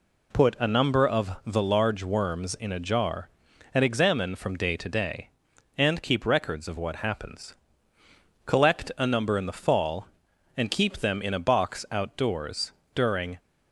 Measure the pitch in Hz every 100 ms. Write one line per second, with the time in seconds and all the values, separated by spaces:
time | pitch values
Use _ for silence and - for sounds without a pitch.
0 | _ _ _ - 131 - 113 113 143 135
1 | 135 113 98 90 - 107 98 104 113 104
2 | 95 104 95 85 92 - 107 90 90 117
3 | 101 85 - _ _ _ - 131 131 113
4 | 185 151 90 90 98 92 90 82 92 110
5 | 90 - - _ _ _ _ - 147 165
6 | - 113 113 147 - 80 80 82 85 80
7 | 110 104 - - - - _ _ _ _
8 | _ - _ _ - 135 147 165 - -
9 | 127 120 107 101 92 - - 117 80 85
10 | - _ _ _ _ - 113 - 202 -
11 | 107 98 98 95 87 120 90 - - 107
12 | 98 - 127 85 76 - - _ _ -
13 | 120 95 87 87 _ _ _